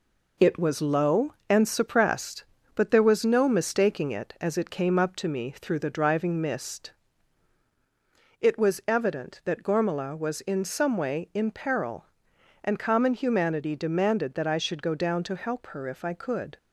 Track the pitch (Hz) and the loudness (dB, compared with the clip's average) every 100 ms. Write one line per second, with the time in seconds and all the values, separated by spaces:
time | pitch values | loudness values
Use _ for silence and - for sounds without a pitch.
0 | _ _ _ _ 175 - 165 143 151 143 | _ _ _ _ 4 4 -2 0 0 2
1 | 147 180 294 _ _ 202 214 - 226 240 | 2 2 0 _ _ 4 4 0 0 2
2 | 214 - - - - _ _ - 214 226 | 2 0 -6 -16 -20 _ _ -2 4 6
3 | 220 214 226 240 277 208 - - 202 208 | 6 4 2 2 4 2 0 2 2 2
4 | 147 104 - - 170 175 165 - 180 185 | -4 -4 -8 -6 -4 -2 -4 -2 0 2
5 | 185 - 175 139 120 - - 160 151 156 | 0 -2 -4 -4 -6 -10 -6 -4 -2 0
6 | 151 160 175 170 160 113 - - - _ | 2 2 0 -2 -2 -4 -8 -14 -18 _
7 | _ _ _ _ _ _ _ _ _ _ | _ _ _ _ _ _ _ _ _ _
8 | _ _ _ _ 226 220 208 185 - 233 | _ _ _ _ 2 4 2 2 0 0
9 | 226 147 - - - 165 - 214 214 147 | 0 -4 -10 -8 -4 -4 0 2 2 -2
10 | 135 156 156 151 - 190 190 - 294 214 | -6 -4 -4 -4 -4 -2 -2 0 0 2
11 | 139 147 180 202 220 - 277 254 120 113 | -2 -2 -4 -4 -4 -4 -4 -2 -4 -8
12 | _ _ _ _ _ _ - 202 - 226 | _ _ _ _ _ _ -4 -4 0 2
13 | 254 240 254 220 170 156 151 151 160 170 | 2 0 0 2 2 0 -4 -4 -2 0
14 | 202 220 139 165 156 160 - 160 170 156 | 2 0 -2 -2 -2 -2 -2 -4 -4 -2
15 | 175 175 170 185 226 247 - 147 135 131 | -2 -2 -4 -6 -6 -8 -10 -8 -8 -6
16 | 170 175 - 226 110 - _ | -8 -8 -6 -6 -6 -14 _